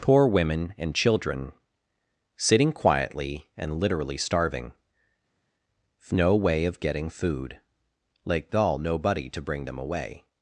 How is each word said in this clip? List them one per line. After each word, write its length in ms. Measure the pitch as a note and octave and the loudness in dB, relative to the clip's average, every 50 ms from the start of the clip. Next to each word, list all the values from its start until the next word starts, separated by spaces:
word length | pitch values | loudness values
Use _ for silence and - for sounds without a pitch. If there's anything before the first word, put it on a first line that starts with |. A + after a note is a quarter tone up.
Poor 240 | - - C3+ C#3 C#3 | 4 6 6 6 6
women 480 | C3 G2 F#2 E2 D#2 D#2 D#2+ E2+ F2+ G2+ - | 6 4 4 4 2 0 -2 -2 -6 -6 -6
and 160 | E2+ D#2+ D2 | -6 -4 -2
children 560 | - - A#2 A2 G2 - - C#2 C2+ C2+ C2+ - _ _ _ _ _ _ _ _ _ _ _ _ _ _ _ _ | 0 2 2 2 2 0 -4 -6 -6 -8 -12 -14 _ _ _ _ _ _ _ _ _ _ _ _ _ _ _ _
sitting 360 | - - - A2 A2+ C#3 D#3+ | -6 2 4 4 4 4 2
quietly 760 | D3+ - - G2 D2+ C#2 C2+ - - C#2+ C#2+ C#2 D2 D2+ - _ _ | 0 2 2 4 4 4 0 -2 -4 -6 -6 -4 -6 -8 -12 _ _
and 240 | - E2+ D#2 D#2 D#2+ | -8 -6 -4 -2 -2
literally 380 | F2 - F#2 D#2+ C#2+ C2+ C#2+ | 0 0 0 -2 -2 -4 -4
starving; 540 | C#2 - - G2 E2+ E2+ D#2+ - B1+ A#1+ A#1+ - _ _ _ _ _ _ _ _ _ _ _ _ _ _ _ _ _ _ _ _ _ _ _ _ _ _ - | -6 -4 0 0 2 2 0 -2 -6 -8 -10 -16 _ _ _ _ _ _ _ _ _ _ _ _ _ _ _ _ _ _ _ _ _ _ _ _ _ _ -2
no 240 | - F#2 E2+ F2+ G2+ | 0 2 4 4 4
way 300 | G#2+ G2 F2 D#2+ D#2 E2 | 4 4 2 2 2 0
of 160 | F2+ E2+ _ | -2 -2 _
getting 300 | - D2+ D2 D2+ D#2 D#2+ | -4 -4 -2 -2 -6 -8
food; 480 | - - F#2 F2 D2+ C2 C2 B1+ - - _ _ _ _ _ _ _ _ _ _ _ _ _ | -6 -4 -2 -2 -2 -4 -6 -12 -14 -18 _ _ _ _ _ _ _ _ _ _ _ _ _
like 300 | F2+ F2 D#2+ - _ - | -4 -4 -4 -4 _ 0
all 240 | G#2+ G#2+ F2+ D2+ C#2 | 0 2 2 0 0
nobody 500 | D#2 E2 E2 D#2+ D#2 G2+ G2+ - C2 C2 | -2 -2 -2 0 0 -2 -2 -2 -6 -8
to 140 | - E2 | -10 -10
bring 240 | C#2+ D2 D2+ C#2+ C#2 | -6 -6 -6 -6 -6
them 100 | B1+ C2 | -8 -8
away. 480 | B1+ C2 D2 F2 E2 C2 G1+ - - _ _ _ _ | -8 -8 -6 -6 -6 -6 -10 -12 -18 _ _ _ _